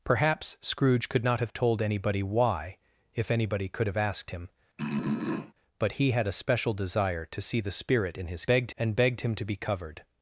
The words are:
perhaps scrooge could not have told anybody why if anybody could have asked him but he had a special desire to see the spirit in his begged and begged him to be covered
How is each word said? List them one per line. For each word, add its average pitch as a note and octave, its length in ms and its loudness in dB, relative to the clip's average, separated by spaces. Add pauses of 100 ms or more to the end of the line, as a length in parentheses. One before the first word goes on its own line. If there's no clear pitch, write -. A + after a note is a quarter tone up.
perhaps D3+ 580 2
scrooge B2+ 480 2
could A#2 140 0
not A#2+ 160 0
have A#2 140 -2
told A#2 280 2
anybody G#2 420 0
why G2 540 0 (360)
if - 160 -2
anybody G#2 380 0
could G#2+ 200 -2
have F#2+ 100 -2
asked G#2 340 -2
him F2 180 -10 (1300)
but G#2+ 140 0
he C#3 180 2
had A2+ 160 0
a G2 40 -2
special A#2 420 0
desire F#2+ 520 0
to - 160 -6
see A#2 180 2
the G2+ 120 -2
spirit G2+ 480 0
in F#2 80 -4
his F2 200 -4
begged B2 300 4
and A2 200 0
begged B2 260 2
him A2+ 120 0
to G2+ 120 -4
be G2+ 100 -2
covered F2 480 -6 (180)